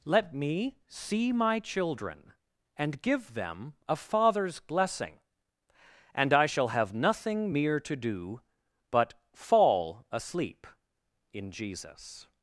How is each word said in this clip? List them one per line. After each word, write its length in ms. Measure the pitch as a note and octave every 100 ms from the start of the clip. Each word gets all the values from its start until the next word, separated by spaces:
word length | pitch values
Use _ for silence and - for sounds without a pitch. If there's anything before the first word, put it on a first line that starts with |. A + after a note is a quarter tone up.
"Let 300 | D3 G3 F#3
me 460 | C#3 C#3+ E3 B3+ _ _
see 440 | - - G#3+ A#3+
my 280 | A#3+ A3 A3
children 720 | - F#3+ F3 B2 F#2+ D2+ - _ _ _ _
and 260 | - D3 C#3+
give 320 | - C#4 A3
them 400 | A2+ F2 E2+ C3+ - -
a 80 |
father's 640 | D#3 - G#3+ A3+ G#3 F#3 D#3+
blessing, 600 | - E3 F#3 - E2+ D2+ _ _ _ _ _ _ - - _
and 200 | - C#3
I 140 | C#3+ D3+
shall 220 | - B2
have 240 | A#2+ G#2
nothing 600 | A2 E3+ G3 A3+ G#3+ G#3+
mere 300 | C#3+ D3+ D3+
to 160 | - C#3+
do 440 | A#2 G2 F2 A#2 _ _ _ _ _
but 240 | A#2+ A#2 - _
fall 720 | - - A3+ E3+ F#2+ E2 G2+ _
asleep 540 | A#2 - C#3 B2 - - _ _ _ _ _ _
in 180 | G#2 G2
Jesus." 760 | F#2 G#2+ F2+ D#2+ - - - - _